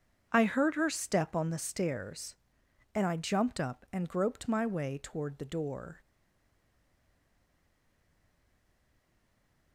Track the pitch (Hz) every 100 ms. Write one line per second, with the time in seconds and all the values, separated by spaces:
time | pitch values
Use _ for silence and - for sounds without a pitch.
0 | _ _ _ 233 220 254 302 302 320 -
1 | - 190 156 165 160 165 - - 175 120
2 | 98 - - - _ _ _ _ _ 220
3 | 185 165 - 196 247 - 135 - - 185
4 | 175 180 202 - - 220 226 180 139 139
5 | - 160 147 143 139 165 147 127 120 165
6 | _ _ _ _ _ _ _ _ _ _
7 | _ _ _ _ _ _ _ _ _ _
8 | _ _ _ _ _ _ _ _ _ _
9 | _ _ _ _ _ _ _